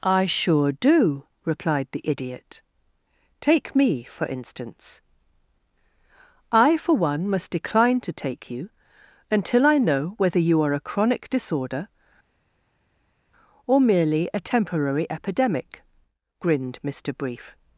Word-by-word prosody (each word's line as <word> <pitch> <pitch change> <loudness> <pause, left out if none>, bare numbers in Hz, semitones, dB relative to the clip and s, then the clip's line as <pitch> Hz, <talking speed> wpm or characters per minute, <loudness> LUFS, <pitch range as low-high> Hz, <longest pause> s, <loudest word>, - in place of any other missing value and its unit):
"I 190 0 +3
sure 155 -5 +3
do," 160 - +3 0.2
replied 155 -4 -2
the - - -7
Idiot. 135 - -6 0.8
"Take 305 -1 +2
me, 250 - +3
for - - -6
instance" 130 -2 -10 1.5
"I 235 +8 +6
for 330 +1 +2
one 165 - -1
must 190 -3 -2
decline 230 +8 +2
to 175 -7 -6
take 130 -3 -8
you 130 - -9 0.6
until 215 +5 +3
I 300 0 +6
know 160 - 0
whether 185 -2 +2
you 165 -1 +3
are 145 -1 0
a 145 - -1
chronic 210 +10 -1
disorder, 155 - -3 1.8
or 265 +2 +5
merely 170 - +3
a 205 - -1
temporary 165 - -1
epidemic," 195 +10 -3 0.6
grinned 135 -7 -2
Mister 140 0 -6
Brief. 125 -2 -9
170 Hz, 120 wpm, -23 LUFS, 145-230 Hz, 1.8 s, I